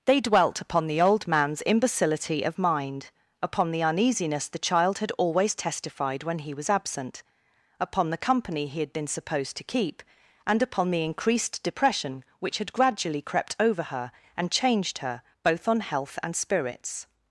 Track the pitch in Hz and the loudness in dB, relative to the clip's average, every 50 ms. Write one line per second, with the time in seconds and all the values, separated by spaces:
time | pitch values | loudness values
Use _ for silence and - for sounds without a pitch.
0 | _ - 269 277 214 233 208 196 170 135 - - - - - 170 160 156 151 160 | _ 4 4 4 4 4 6 6 6 4 2 -4 -8 0 0 0 0 2 2 4
1 | 175 190 208 214 - 180 160 151 143 143 151 - - - 214 226 240 247 - - | 6 6 6 4 2 2 2 2 2 2 -2 -2 0 2 4 4 4 2 2 2
2 | 190 156 160 156 - - 160 147 - 151 165 - 190 175 160 147 139 135 139 139 | 2 2 2 -2 -2 -2 -2 0 -2 -2 -2 0 0 0 0 0 -4 -6 -8 -10
3 | - - _ _ _ _ _ _ - - - 202 180 165 165 165 165 160 160 180 | -12 -14 _ _ _ _ _ _ -8 -4 0 0 0 2 2 2 2 2 4 4
4 | 233 254 233 - 180 156 147 147 - - - 165 - - 185 170 170 185 196 - | 4 2 2 2 0 0 -2 -2 -4 -6 -8 -6 -2 2 4 4 4 4 2 -2
5 | 214 - - - 180 170 156 180 196 214 - - - 170 - - - 160 - - | -4 -6 0 0 0 2 2 2 2 2 -2 -2 -4 -4 -6 -4 -10 -10 -6 -4
6 | 143 135 135 135 147 165 165 165 143 151 143 135 151 - 202 190 - - - 143 | -4 -4 -4 -4 -4 -4 -6 -6 -6 -8 -8 -6 0 0 0 0 0 -4 -8 -8
7 | 131 123 - - _ _ _ _ _ _ _ _ _ _ _ _ 185 - - 196 | -8 -8 -10 -14 _ _ _ _ _ _ _ _ _ _ _ _ -6 -2 0 0
8 | 175 160 165 - - - 262 247 233 - 165 151 147 143 135 165 151 - _ 156 | 0 0 -2 -2 0 2 2 2 0 -2 -4 -4 -4 -4 -4 -6 -6 -4 _ -6
9 | 151 143 - 165 _ - 165 143 135 - - - - - - 262 208 151 - - | -4 -4 -6 -8 _ -2 -2 -2 -2 -4 -8 -12 -10 -4 -2 0 0 -2 -4 -10
10 | - _ _ _ _ _ _ _ _ - 214 226 254 - - - 180 180 175 165 | -20 _ _ _ _ _ _ _ _ 0 2 2 2 0 0 0 0 2 2 0
11 | 160 160 156 - - 226 233 220 - - - - - 175 - - 277 269 208 - | 0 -2 -4 0 0 2 2 2 0 -4 -6 -6 -6 -6 -2 2 2 2 2 0
12 | - 135 131 135 - _ _ _ - - - - 202 175 - 233 262 262 220 - | -6 -6 -8 -10 -14 _ _ _ -6 -6 -4 -4 -6 -6 0 2 2 2 2 0
13 | - 170 151 147 - - - 170 - - - - 214 233 208 170 151 - 147 127 | -4 -4 -4 -4 -6 -2 -2 -2 -2 -2 -2 2 2 2 2 0 -4 -4 -6 -6
14 | 123 123 _ - _ _ _ - 175 175 - - - 254 233 208 175 - - - | -6 -8 _ -20 _ _ _ -4 -4 -2 -2 0 2 2 2 2 0 -2 -6 -6
15 | 143 127 123 127 _ _ _ _ _ 170 165 170 - 226 226 226 190 - 156 135 | -6 -6 -6 -8 _ _ _ _ _ 0 0 2 0 0 0 0 0 0 -2 -2
16 | 139 - - - - 165 170 - - _ 202 175 135 123 - - - - - - | -2 -4 -8 -8 -6 -4 -4 -6 -2 _ 0 0 0 -2 -6 -8 -12 -10 -10 -10
17 | - _ _ _ _ _ | -14 _ _ _ _ _